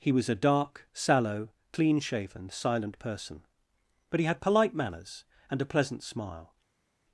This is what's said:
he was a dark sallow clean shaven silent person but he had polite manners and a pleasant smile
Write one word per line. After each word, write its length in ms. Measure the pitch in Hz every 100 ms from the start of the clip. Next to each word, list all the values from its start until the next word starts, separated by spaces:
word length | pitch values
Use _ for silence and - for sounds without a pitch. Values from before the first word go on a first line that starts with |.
he 100 | 151
was 160 | 131 113
a 80 |
dark 520 | 110 143 143 143 - -
sallow 580 | - - 139 110 104 110 _ _
clean 280 | - 160 151
shaven 500 | - 117 98 - 95
silent 480 | - 127 117 104 -
person 480 | 120 101 - 76 _ _ _ _ _ _ _
but 100 | 165
he 60 |
had 160 | 160 165
polite 320 | 190 214 220
manners 520 | 156 117 85 92 - _ _ _
and 140 | 135
a 40 |
pleasant 360 | 135 151 135 120
smile 540 | - 117 101 82 82 _ _ _ _ _ _